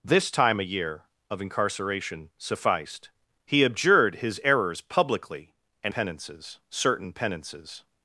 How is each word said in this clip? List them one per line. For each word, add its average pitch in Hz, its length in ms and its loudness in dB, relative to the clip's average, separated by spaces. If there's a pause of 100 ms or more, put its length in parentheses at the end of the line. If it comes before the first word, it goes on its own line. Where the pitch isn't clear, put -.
This 185 280 2
time 113 280 4
a 98 40 -2
year 87 400 -4 (260)
of 95 120 -6
incarceration 98 920 -4
sufficed; - 760 -4 (340)
he 143 180 4
abjured 127 520 4
his 113 280 -6
errors 113 380 2
publicly - 720 -2 (300)
and 104 100 -4
penances 90 720 -8 (100)
certain 98 420 -2
penances. 90 720 -8 (200)